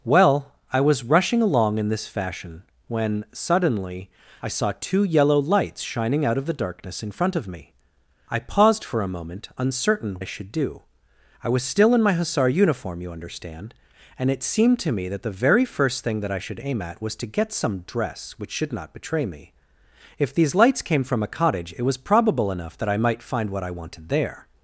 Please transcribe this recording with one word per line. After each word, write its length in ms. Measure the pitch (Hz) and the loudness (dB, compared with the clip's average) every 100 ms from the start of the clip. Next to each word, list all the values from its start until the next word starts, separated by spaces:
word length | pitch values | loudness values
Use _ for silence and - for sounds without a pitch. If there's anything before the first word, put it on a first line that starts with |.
Well, 520 | 113 156 175 139 135 _ _ | 4 6 6 4 -2 _ _
I 80 | 131 | 2
was 220 | 143 135 | 4 2
rushing 400 | 117 165 190 233 | 4 2 4 2
along 340 | 220 135 110 107 | 4 4 4 2
in 120 | 107 | 0
this 180 | 107 - | -2 -4
fashion 560 | 107 92 - 90 82 - _ _ | -6 -6 -8 -12 -16 -20 _ _
when, 360 | 117 110 107 - | -2 -2 -2 -6
suddenly, 760 | - - 180 175 107 92 92 95 _ - - | -12 0 2 2 0 -4 -8 -12 _ -20 -10
I 60 | 110 | -8
saw 260 | - 110 - | -2 -2 -2
two 240 | - 190 | -2 0
yellow 340 | 202 156 147 147 | 4 4 6 4
lights 460 | 143 196 92 - | 4 0 0 -6
shining 420 | - 120 113 143 | -8 -4 0 0
out 140 | 135 120 | 2 0
of 80 | 143 | -2
the 80 | |
darkness 480 | 151 95 - 92 - | -4 -4 -6 -12 -8
in 80 | 107 | -10
front 240 | - 185 | -2 -2
of 120 | 175 101 | -2 -6
me. 260 | 87 - _ _ _ _ _ _ | -12 -16 _ _ _ _ _ _
I 120 | 117 | -6
paused 440 | - 202 214 214 | -2 4 4 4
for 200 | - 117 | -4 -2
a 40 | 95 | -2
moment, 420 | 90 82 92 - - | -4 -8 -10 -12 -4
uncertain 560 | 131 127 - 214 110 92 | -4 0 -2 0 -4 -6
I 80 | 95 | -10
should 260 | - 98 | -10 -8
do. 300 | 160 120 71 _ _ _ _ _ _ | -4 -4 -6 _ _ _ _ _ _
I 60 | 120 | -2
was 160 | 127 | 0
still 300 | 127 - 214 | 0 4 6
in 80 | 247 | 6
my 100 | 214 | 4
hussar 380 | 170 170 - 127 | 2 0 2 2
uniform, 500 | 147 196 135 98 87 | 4 4 2 -4 -8
you 100 | 90 | -8
understand, 640 | 85 82 - 87 80 107 - _ _ - - | -8 -12 -12 -12 -12 -14 -16 _ _ -20 -2
and 120 | 131 | -2
it 140 | 135 | 0
seemed 360 | - - 240 240 | -2 2 4 4
to 120 | 165 | 0
me 160 | 104 92 | -2 -2
that 140 | 98 | -4
the 180 | 113 92 | -6 0
very 240 | 127 214 | 4 4
first 400 | 254 - 135 - | 2 0 0 0
thing 160 | 120 107 | -4 -2
that 120 | 98 | -2
I 80 | 95 | -4
should 200 | - 104 | -6 -8
aim 200 | 135 120 | -4 -4
at 200 | 85 - | -4 -6
was 140 | 110 - | -8 -6
to 100 | 107 | -4
get 280 | 202 214 | -2 -4
some 300 | - 123 98 90 | -2 -4 -4 -6
dress 480 | 120 104 - - - | -4 -4 -6 -16 -12
which 160 | 104 | -10
should 220 | - 151 | -6 -4
not 200 | 104 78 | -6 -10
betray 300 | - - 160 | -14 -4 -2
me. 300 | 117 73 - _ _ _ _ _ - - | -2 -6 -18 _ _ _ _ _ -20 -4
If 160 | 139 | -2
these 220 | - 156 180 | 2 2 6
lights 260 | 240 262 | 4 4
came 220 | - 147 | 0 0
from 200 | 127 117 | 2 -2
a 40 | 104 | -2
cottage, 460 | - 165 95 85 - | 0 0 0 -6 -2
it 60 | |
was 120 | 123 131 | -2 -2
probable 560 | - 214 226 135 101 | 2 4 4 2 0
enough 240 | 90 82 - | -2 -6 -4
that 140 | 104 | 0
I 80 | 101 | 2
might 240 | 117 113 | 2 0
find 280 | - 123 107 | -4 -4 -2
what 140 | 98 | -4
I 80 | 90 | -6
wanted 380 | 87 82 - 80 | -8 -10 -14 -2
there. 400 | 147 110 - - _ | -2 -2 -6 -20 _